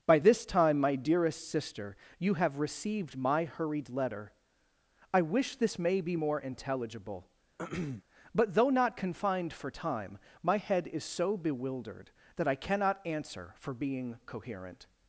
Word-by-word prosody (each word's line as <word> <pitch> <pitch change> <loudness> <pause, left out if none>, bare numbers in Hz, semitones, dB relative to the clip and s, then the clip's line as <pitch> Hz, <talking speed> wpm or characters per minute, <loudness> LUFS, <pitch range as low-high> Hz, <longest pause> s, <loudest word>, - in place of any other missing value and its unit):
"By 165 -2 +9
this 225 +6 +7
time, 160 -5 +5
my 140 0 +4
dearest 165 +3 +1
sister, 105 -10 -4 0.2
you 195 +3 +2
have 160 -6 +1
received 160 -2 -3
my 145 +5 +2
hurried 150 -5 -4
letter; 115 -6 -4 0.8
I 190 - +7
wish 245 - +1
this 225 -6 +1
may 180 +2 +2
be 175 -1 -2
more 150 -2 0
intelligible, 115 -7 -6 1.1
but 220 -4 +4
though 235 +5 +6
not 255 -3 +4
confined 185 -3 -2
for 140 - -8
time, 110 - -5 0.2
my 180 +5 +4
head 190 -3 0
is 155 - -6
so 195 +5 -1
bewildered 130 - -5 0.2
that - - -1
I 135 - +3
cannot 195 +5 +1
answer 125 - -6
for 140 - -7
being 130 -2 -5
coherent. 105 -6 -11
155 Hz, 145 wpm, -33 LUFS, 130-185 Hz, 1.1 s, By